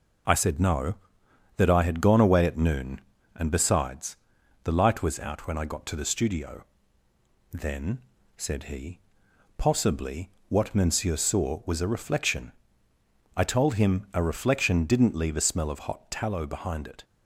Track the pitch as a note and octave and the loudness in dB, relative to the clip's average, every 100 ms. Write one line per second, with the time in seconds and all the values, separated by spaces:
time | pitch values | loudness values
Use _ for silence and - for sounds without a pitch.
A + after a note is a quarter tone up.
0 | _ _ - F2 G2 D2+ F#2+ D2 C#2+ - | _ _ 0 2 2 2 0 2 -2 -6
1 | _ _ _ _ _ - F2+ F2 F2 E2+ | _ _ _ _ _ 0 4 4 4 2
2 | G2 A2+ G#2 F2+ E2+ D#2 E2 C#2+ C2 C#2 | 4 6 6 6 4 2 0 0 -6 -12
3 | _ _ _ - D#2+ E2 - E2+ C2 C#2 | _ _ _ -6 -2 0 2 0 0 -8
4 | - - _ _ _ _ - E2 A2 - | -16 -16 _ _ _ _ -2 2 2 2
5 | E2 - - D2+ - D#2 D2+ D2 - D#2 | -4 -4 -10 -10 -8 -6 -6 -8 -8 -8
6 | C#2+ - A#2 E2+ C2+ B1+ - _ _ _ | -6 -2 -2 -2 -8 -14 -20 _ _ _
7 | _ _ _ _ _ E2 D2 C#2 D2+ B2+ | _ _ _ _ _ -8 -6 -4 -6 -6
8 | _ _ _ _ - C#2 - C2+ D2 - | _ _ _ _ -8 -8 -8 -12 -12 -16
9 | _ _ _ _ _ - D3+ D3+ - C#2 | _ _ _ _ _ -2 0 2 0 0
10 | C2 C#2+ F#2 _ _ G2 G#2+ G2+ E2+ - | -6 -8 -12 _ _ 0 2 2 2 2
11 | F2+ D2+ - G#2 C2+ D#2 - E2 F2+ A#2 | -2 -2 0 0 -2 -4 -4 -2 -2 -4
12 | - - - C2+ B1 _ _ _ _ _ | -4 -4 -2 -4 -10 _ _ _ _ _
13 | _ _ _ - F#2 B2+ D3+ A2 G2+ F#2 | _ _ _ -2 0 2 2 4 4 2
14 | - F2 E2+ - A#2+ C3+ - F2 D#2+ B2 | 0 -2 0 0 0 2 2 2 4 4
15 | A#2 D#2+ D#2+ D2+ - F2+ D2+ C#2+ - - | 4 2 -2 0 -2 -2 -4 -6 -8 -10
16 | _ - A2 F#2+ D2 - G2 D#2+ C#2+ - | _ -6 -4 -4 -6 -8 -6 -8 -8 -16
17 | - _ | -20 _